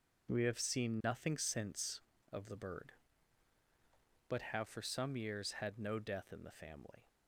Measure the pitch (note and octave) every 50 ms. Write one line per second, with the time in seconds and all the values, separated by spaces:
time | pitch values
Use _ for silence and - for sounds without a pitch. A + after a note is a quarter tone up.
0 | _ _ _ _ _ - A#2+ A#2+ A#2+ A#2+ A#2 - - - - C3 A#2+ A#2 A2+ A2
1 | - A2+ B2 - - E3 D#3 D3 - - - A#2+ G#2+ G2 - - - - - -
2 | - _ _ _ _ - - G2+ G2+ G#2+ G#2 G2 G#2 F#2+ F2 - - - - -
3 | - _ _ _ _ _ _ _ _ _ _ _ _ _ _ _ _ _ - -
4 | _ _ _ _ _ _ B2+ A#2+ - - - A2 A2 - - A#2 - - - -
5 | C3 C#3 C3+ B2 A2 G#2+ G#2+ G2+ G2 - - - G#2+ G#2 G#2 A2+ G#2+ G#2 A2 A2
6 | G#2+ G#2+ G2 F#2+ - - - E2 E2 E2 - - D#2+ D#2 D#2 D2 A#1+ - - -
7 | - - _ _ _